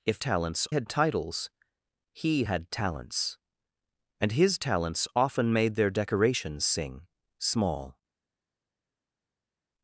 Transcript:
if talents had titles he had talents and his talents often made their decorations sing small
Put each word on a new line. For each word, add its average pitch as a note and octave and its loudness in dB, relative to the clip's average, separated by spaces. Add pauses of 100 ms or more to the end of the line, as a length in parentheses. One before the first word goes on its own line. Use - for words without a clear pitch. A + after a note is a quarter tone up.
if G#2+ 0
talents E2+ 0
had C#3 -2
titles A2+ -2 (640)
he D#3 0
had F#2 -2
talents D2+ -4 (840)
and G#2+ 0
his F3 4
talents E2+ 0
often B2 2
made A2+ 2
their G#2 4
decorations G2+ 0
sing C#2 -2 (360)
small D2 0 (1900)